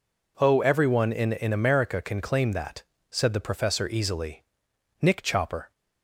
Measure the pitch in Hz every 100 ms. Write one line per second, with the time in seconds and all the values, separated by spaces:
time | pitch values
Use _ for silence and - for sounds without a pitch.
0 | _ _ _ - 139 135 127 143 143 120
1 | 113 110 113 113 113 107 120 139 123 92
2 | - 101 - 135 123 92 73 - _ _
3 | _ - 127 104 - 98 107 - 95 113
4 | 101 85 80 - _ _ _ _ _ _
5 | 165 - - 101 82 82 - _ _ _